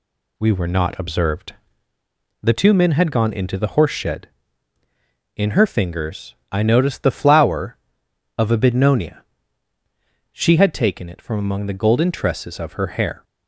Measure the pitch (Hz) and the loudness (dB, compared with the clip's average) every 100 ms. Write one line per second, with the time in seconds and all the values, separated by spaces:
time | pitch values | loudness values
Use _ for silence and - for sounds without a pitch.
0 | _ _ _ _ 110 92 87 92 87 - | _ _ _ _ -2 0 0 0 -2 -4
1 | 85 - 82 76 - - _ _ _ _ | -6 -2 -2 -2 -10 -20 _ _ _ _
2 | _ _ _ _ 113 113 202 196 175 147 | _ _ _ _ -2 2 4 4 2 2
3 | 170 127 110 95 92 95 104 - 156 - | 0 0 0 -2 -6 -4 -2 0 0 0
4 | 90 73 - _ _ _ _ _ _ _ | -6 -6 -12 _ _ _ _ _ _ _
5 | _ _ _ - 104 104 214 - 90 82 | _ _ _ -4 -2 2 2 0 -2 -4
6 | 78 - - _ _ 98 110 120 135 - | -6 -8 -20 _ _ -2 2 2 2 0
7 | 135 - 143 156 123 76 98 _ _ _ | -2 2 4 4 4 -2 -8 _ _ _
8 | _ _ _ - 110 113 127 120 139 131 | _ _ _ -4 0 2 2 4 2 2
9 | 85 - _ _ _ _ _ _ _ _ | -2 -12 _ _ _ _ _ _ _ _
10 | _ _ _ - - 165 190 - 110 - | _ _ _ -4 2 4 2 2 -2 -2
11 | 87 87 - 107 101 98 101 98 107 123 | -14 -14 -6 -4 -2 -4 -4 0 2 2
12 | 175 - 90 82 87 - 85 - 95 - | 0 -2 -4 -4 -10 -10 -10 -6 -6 -2
13 | 104 - _ _ | -4 -6 _ _